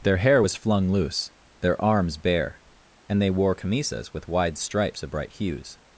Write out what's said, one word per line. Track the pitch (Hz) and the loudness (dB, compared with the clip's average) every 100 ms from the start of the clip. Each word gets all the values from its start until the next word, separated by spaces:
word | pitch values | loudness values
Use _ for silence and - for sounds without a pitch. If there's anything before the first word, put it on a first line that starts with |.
Their | 104 92 | 2 2
hair | 123 139 | 4 4
was | 98 | 4
flung | - 110 101 92 | 0 0 2 2
loose, | 98 76 - - _ _ _ | 2 0 -4 -10 _ _ _
their | 90 - | 0 2
arms | 104 107 87 78 | 2 2 0 -2
bare, | 90 87 67 - - _ _ _ - | 0 0 -2 -8 -20 _ _ _ -2
and | 101 | 0
they | 98 | 2
wore | 92 95 | 2 2
camisas | 92 90 120 143 58 - | 0 -2 -2 -2 -8 -8
with | 85 - | -12 -4
wide | 87 87 76 | 0 0 -2
stripes | - 104 98 - | -4 -2 -2 -4
of | 73 | -8
bright | 78 71 | -6 -8
hues. | - 95 69 - - _ | -6 -6 -6 -12 -20 _